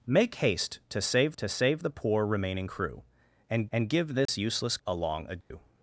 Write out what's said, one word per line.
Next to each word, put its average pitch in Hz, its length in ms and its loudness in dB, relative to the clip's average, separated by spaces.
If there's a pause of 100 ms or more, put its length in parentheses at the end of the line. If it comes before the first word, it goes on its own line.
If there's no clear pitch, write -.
Make 165 300 4
haste - 440 0 (100)
to 104 120 -2
save 139 360 2
to 104 120 -4
save 151 360 2
the 170 80 -2
poor 107 340 2
remaining 95 440 0
crew, 87 340 -6 (480)
And 113 220 0
And 113 180 0
give 151 260 0
this 131 220 0
useless 113 400 -2 (100)
a 92 80 -2
long 82 340 -2
adieu. 87 300 -12 (240)